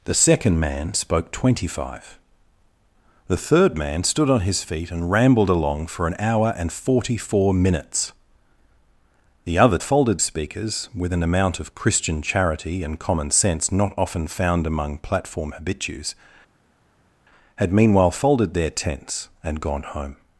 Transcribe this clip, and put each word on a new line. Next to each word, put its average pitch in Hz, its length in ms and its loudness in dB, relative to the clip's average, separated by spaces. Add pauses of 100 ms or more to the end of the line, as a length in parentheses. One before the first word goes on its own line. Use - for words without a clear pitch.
The 85 100 -2
second 117 440 4
man 78 360 -4
spoke - 360 -2
twenty 123 360 0
five. - 500 -10 (1080)
The 92 100 0
third 165 400 2
man 76 260 -4
stood 143 280 2
on 123 100 4
his 92 220 -2
feet 82 260 -6
and 85 220 -4
rambled 113 380 6
along 80 380 0
for 85 200 -4
an 85 100 -4
hour 110 400 0
and 82 140 -4
forty 123 460 -2
four 98 360 0
minutes! 90 580 0 (1300)
The 85 140 0
other 107 180 6
folded 120 440 2
speakers, - 760 -6
with 90 180 -2
an 87 100 0
amount 90 380 2
of - 140 -12
Christian 80 480 -2
charity 85 600 -2
and 78 160 -6
common 78 340 -2
sense 85 380 0
not 98 280 0
often 90 280 -2
found 87 400 0
among 76 320 -4
platform 80 540 -6
habitues, 78 600 -8 (1400)
had 92 140 0
meanwhile 98 380 6
folded 120 440 2
their 80 180 0
tents - 560 -8 (160)
and 78 160 -4
gone 71 240 -4
home. 69 320 -10 (240)